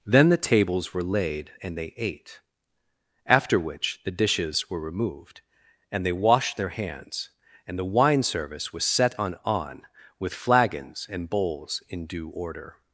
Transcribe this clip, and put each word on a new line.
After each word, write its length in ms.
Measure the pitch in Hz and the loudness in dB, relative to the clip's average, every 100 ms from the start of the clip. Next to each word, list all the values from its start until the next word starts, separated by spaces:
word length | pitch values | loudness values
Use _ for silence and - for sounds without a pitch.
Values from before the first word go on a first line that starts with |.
Then 240 | - 127 160 | 6 8 8
the 80 | 170 | 6
tables 560 | - 113 92 90 82 | 4 4 4 0 -2
were 100 | 90 | -4
laid 480 | 90 101 85 76 76 - | -2 0 0 -4 -10 -12
and 160 | 95 82 | -10 -8
they 160 | 82 - | -10 -6
ate; 420 | 113 - - - _ _ _ _ _ _ _ _ | -6 -6 -18 -20 _ _ _ _ _ _ _ _
after 340 | - 131 - 104 | 4 4 4 0
which 400 | 80 71 - - | 0 -6 -8 -6
the 100 | - | -10
dishes 540 | 90 107 - 80 76 - | 0 0 0 -2 -4 -6
were 100 | 87 | -6
removed 640 | 78 90 113 71 - - _ _ _ _ _ | -6 -4 -4 -6 -18 -20 _ _ _ _ _
and 140 | 101 | -4
they 80 | 90 | -2
washed 420 | 90 107 123 - | 2 4 4 2
their 140 | - 92 | -6 -6
hands 640 | 110 95 69 - - - _ _ - - | -4 -6 -8 -12 -14 -14 _ _ -20 -10
and 100 | 92 | -6
the 140 | 92 | -2
wine 320 | 107 143 143 | 4 4 4
service 480 | - 87 73 76 - | 0 -4 -8 -10 -10
was 140 | 82 | -6
set 340 | - - 123 - | -2 2 0 0
on 220 | 101 87 | -6 -4
on 380 | - 101 71 69 - _ - _ | -2 -2 -2 -12 -20 _ -20 _
with 140 | 92 | -8
flagons 760 | - - 123 113 76 67 - - | -4 4 6 6 -2 -10 -16 -10
and 200 | 95 85 | -8 -2
bowls 520 | 101 92 73 78 - _ | 0 0 -4 -8 -12 _
in 200 | 90 82 | -10 -8
due 200 | 87 78 | -8 -8
order. 480 | 85 85 80 76 - _ | -8 -8 -8 -14 -20 _